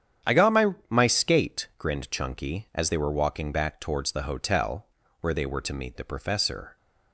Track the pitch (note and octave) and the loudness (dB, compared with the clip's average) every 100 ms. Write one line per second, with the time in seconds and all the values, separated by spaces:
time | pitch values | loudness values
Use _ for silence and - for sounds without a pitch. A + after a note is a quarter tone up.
0 | _ _ - B2+ G#3+ A3 G#3+ F3 _ - | _ _ 2 4 6 6 4 0 _ 4
1 | B2 - - E3 - - - _ D#2+ C#2+ | 4 4 4 4 4 -6 -12 _ -4 -4
2 | B1+ - C2 C2+ C#2 F2+ - - D#2+ E2 | -6 -6 -6 -4 -6 -6 -6 -4 -2 0
3 | D2 D2 D2 - D2+ D2+ D2+ - - C#2+ | 0 0 0 -2 -4 -2 -2 -4 -4 -2
4 | C#2 D2+ C#2 C#2 - F#2 G#1+ C#2 - _ | -2 -6 -6 -6 0 0 0 -6 -12 _
5 | _ _ E2+ D#2 C2+ C#2 - C#2 B1+ - | _ _ -2 -2 -2 -4 -4 -6 -8 -10
6 | - C#2 - G2+ - G1+ - _ _ _ | -10 -8 -4 -2 -2 -4 -12 _ _ _
7 | _ | _